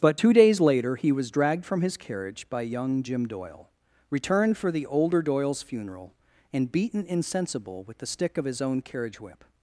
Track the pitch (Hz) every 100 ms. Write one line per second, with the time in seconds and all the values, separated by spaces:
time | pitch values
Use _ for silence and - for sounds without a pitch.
0 | 156 151 226 233 220 202 156 131 120 -
1 | 147 135 120 143 147 165 180 185 185 -
2 | - 101 95 104 - 123 117 120 131 131
3 | 123 127 117 101 90 78 - _ _ _
4 | _ 139 - 196 220 214 185 160 135 143
5 | 165 175 151 135 139 139 - 120 101 92
6 | 92 _ _ _ _ 139 123 165 226 208
7 | 175 175 160 190 180 127 98 92 98 -
8 | - - 175 - 139 123 135 131 - 131
9 | 117 104 104 - - _